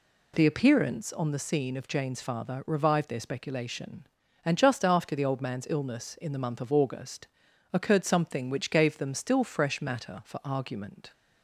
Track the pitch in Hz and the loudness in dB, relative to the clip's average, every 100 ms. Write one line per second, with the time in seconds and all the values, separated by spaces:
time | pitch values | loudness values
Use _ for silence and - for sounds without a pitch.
0 | _ _ _ - 156 - 254 285 135 - | _ _ _ 4 4 6 6 6 2 -4
1 | - - 156 143 - 160 127 131 - 151 | -8 -4 -2 -2 -2 -2 -2 -6 -4 -4
2 | 131 127 - 117 117 131 - 156 151 151 | -2 -6 -6 -6 -6 -8 -4 2 4 4
3 | 151 120 - 123 - 131 120 - 139 - | 0 -8 -6 -8 -6 -6 -6 -10 -12 -14
4 | - _ _ _ 165 170 277 254 185 175 | -18 _ _ _ -2 4 4 6 2 2
5 | - 139 139 131 131 127 - 151 135 117 | 2 -2 0 0 -4 -6 -4 -4 -2 -6
6 | - - 165 135 123 117 120 147 131 - | -10 -10 -6 -4 -4 -6 2 4 2 -2
7 | 131 - - _ _ _ _ 185 - 202 | -14 -16 -20 _ _ _ _ -2 4 2
8 | - 180 160 143 127 135 - 165 156 - | 4 2 2 -4 -4 -4 2 4 4 2
9 | 139 135 - 262 240 - 143 - 139 120 | -6 -6 0 0 2 0 -2 -2 -6 -6
10 | - 90 - - 139 135 127 110 98 - | -8 -14 -12 -10 -4 -4 -4 -8 -10 -14
11 | - _ _ _ | -20 _ _ _